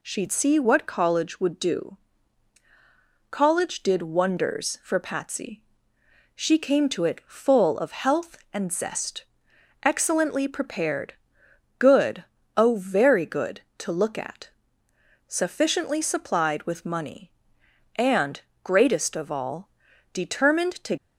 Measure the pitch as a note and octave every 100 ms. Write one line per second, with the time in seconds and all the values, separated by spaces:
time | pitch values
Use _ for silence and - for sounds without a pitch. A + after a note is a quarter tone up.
0 | - - F3+ - C#4 D4+ A#3 D4 - -
1 | E3+ E3+ E3 - F#3 E3 F3+ - - G3
2 | _ _ _ _ _ _ _ _ _ _
3 | _ _ _ - C#4+ E4 - - G3 F#3
4 | D#3+ E3 F#3 F3+ D#3 - - - - F#3
5 | - - - - - G#3+ _ _ _ _
6 | _ _ _ - - D#4 C#4+ C#4+ C#4+ -
7 | E3 - _ - - C4 E3+ A#2 D#3+ -
8 | C4 D#4 E4+ - _ G3+ F#3 - - -
9 | - - _ _ _ _ _ _ C4+ D#4
10 | - D#4+ D#4 C#4 C#4 C#4 C4+ - D#3+ C#3+
11 | - _ _ _ _ _ _ _ B3+ C4
12 | A#2+ G#2+ - _ _ - A#3 A3 F#3 F#3+
13 | C4+ G#3 D#3 D3 A2+ - _ _ - E3+
14 | A3 - - - - _ _ _ _ _
15 | _ _ _ - F3+ - - - - D4+
16 | D4+ E4 - F3+ D#3+ D3+ - E3 E3+ E3+
17 | C#3+ - F#3 _ _ _ _ _ _ -
18 | B3 A3 C#3+ - _ _ - F#3+ - E3
19 | - D#3 C#3 C#3+ C3 D#3+ - _ _ _
20 | _ F#3+ F3 - C#4 D#4+ F4 - - F#3+
21 | _